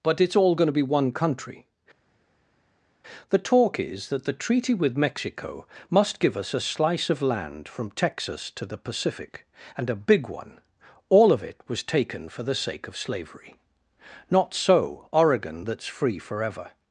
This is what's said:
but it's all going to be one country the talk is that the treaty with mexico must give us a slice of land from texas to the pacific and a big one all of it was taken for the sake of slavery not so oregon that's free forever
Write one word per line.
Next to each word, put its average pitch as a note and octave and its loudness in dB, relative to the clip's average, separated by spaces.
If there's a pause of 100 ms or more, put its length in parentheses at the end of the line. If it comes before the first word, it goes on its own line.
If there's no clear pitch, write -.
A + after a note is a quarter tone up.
but D#3+ 0
it's F3+ 2
all F#3 6
going E3 4
to D3+ 2
be C#3+ 2
one C3+ 2
country - -4 (1600)
the F#3+ 4
talk A#3 2
is F2 -8
that C3+ -4
the C#3 -2
treaty B3 0
with C#3+ 0
mexico - -4 (220)
must G3+ 2
give A2 2
us G2 -6
a C3 -2
slice D#3+ -2
of C#3+ 0
land E2 -4
from G#2+ -8
texas - -4
to - -10
the G2+ -12
pacific - -8 (300)
and B2 -4
a A2+ -2
big C3+ 4
one - -14 (500)
all G3+ 8
of A#2 2
it - -14
was A#2 -6
taken G#2+ -2
for - -12
the B2+ -4
sake - -8
of - -14
slavery - -10 (760)
not F#3 2
so G2+ 2
oregon G#2 2
that's G#2+ -8
free A2+ -2
forever G#2 -8 (180)